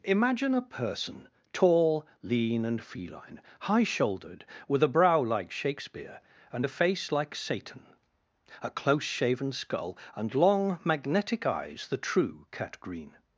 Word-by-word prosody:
"Imagine 245 +6 +3
a 250 - +1
person, 250 - -6 0.2
tall, 165 -4 +4 0.2
lean 115 -1 0
and 115 0 -3
feline, 90 -1 -13 0.2
high 215 +4 +4
shouldered, 100 - -2 0.2
with 140 +1 +1
a 155 - +7
brow 165 +1 +6
like 110 -7 -2
Shakespeare 140 0 -6 0.3
and 125 +2 -2
a 140 - 0
face 175 +6 0
like 150 0 -1
Satan, - - -6 0.8
a - - -5
close 140 +1 +1
shaven 130 +3 0
skull, - - -5 0.2
and 110 +1 -5
long, 195 +4 +4
magnetic 165 - 0
eyes - - -3
the - - -2
true - - -1
cat - - -8
green. 85 -5 -12
150 Hz, 140 wpm, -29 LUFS, 120-195 Hz, 0.8 s, a